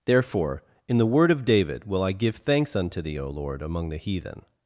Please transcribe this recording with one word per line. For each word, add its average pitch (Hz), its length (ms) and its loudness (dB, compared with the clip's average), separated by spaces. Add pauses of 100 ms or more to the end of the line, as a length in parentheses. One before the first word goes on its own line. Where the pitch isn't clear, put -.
Therefore, 101 580 0 (240)
in 123 100 2
the 117 80 6
word 151 260 4
of 139 140 0
David, 92 400 2
will 95 180 -2
I 95 80 0
give 107 260 -2
thanks 143 380 0
unto 90 260 -2
Thee, 78 200 -6
O 69 100 -6
Lord, 69 340 -8
among 82 280 -4
the 78 80 -6
heathen." - 460 -8 (240)